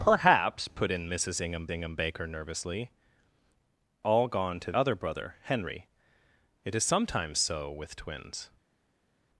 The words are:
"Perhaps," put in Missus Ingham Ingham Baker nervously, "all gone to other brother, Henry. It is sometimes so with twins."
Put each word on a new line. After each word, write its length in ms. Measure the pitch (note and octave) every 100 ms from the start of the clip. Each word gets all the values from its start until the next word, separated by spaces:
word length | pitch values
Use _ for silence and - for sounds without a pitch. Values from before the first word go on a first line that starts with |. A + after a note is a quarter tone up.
"Perhaps," 640 | - G#3+ F3+ C3 F#2 - -
put 220 | - G2+
in 180 | F2+ E2+
Missus 320 | F2 - F2
Ingham 280 | E2+ E2+ E2
Ingham 280 | E2+ E2 D#2+
Baker 320 | E2 - E2
nervously, 640 | D#2+ D#2 E2 F2 F#2 A#2+ _ _ _ _ _ _ _ _ _ _ _
"all 280 | G#2+ A2 B2
gone 320 | G2+ F#2 F2
to 100 | -
other 240 | G#2 C3+ G#2
brother, 400 | E2 D2 - -
Henry. 440 | - B2+ E2 - - _ _ _ _ _ _ _
It 100 | -
is 80 | A2
sometimes 560 | - F3+ A#3 G#2+ D#2+ D2
so 320 | - D#2+ C#2+
with 240 | D2 D2+
twins." 560 | - - C#2+ - - - _ _ _ _ _ _ _ _